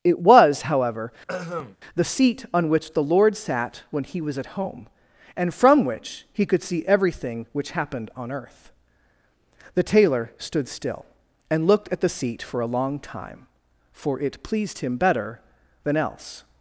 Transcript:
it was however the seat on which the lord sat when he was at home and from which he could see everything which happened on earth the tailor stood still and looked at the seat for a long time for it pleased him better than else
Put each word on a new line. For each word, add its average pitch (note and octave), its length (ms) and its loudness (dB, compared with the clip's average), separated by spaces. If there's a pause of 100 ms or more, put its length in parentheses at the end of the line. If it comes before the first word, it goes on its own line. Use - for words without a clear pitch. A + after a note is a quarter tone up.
it F3 160 2
was F3 440 8
however A#2+ 480 -2 (840)
the E3+ 100 0
seat - 480 0
on E3+ 160 2
which D#3 240 0
the D#3 100 0
lord G3 340 4
sat B2 540 -6
when D3 120 -4
he E3+ 180 -8
was D3+ 160 -6
at - 180 -10
home F#3+ 320 -8 (500)
and F3 180 -2
from C4 300 6
which - 480 -6
he G3+ 120 0
could F#3 180 0
see E3+ 220 -6
everything D#3+ 680 0
which C#3+ 180 -6
happened C#3 440 -6
on A#2+ 160 -10
earth - 400 -14 (1040)
the F3 80 2
tailor D3+ 560 2
stood - 280 -4
still - 380 -10 (460)
and D#3+ 160 0
looked G#3 260 2
at F3 80 -6
the F3+ 80 0
seat A#2 320 -6
for - 200 -6
a A#2+ 60 -2
long C3 320 -4
time - 420 -14 (520)
for C#3 260 -6
it C#3 240 -6
pleased G#3+ 360 -4
him B2 180 -4
better A#2+ 440 -2 (420)
than D3 140 0
else - 460 -6 (180)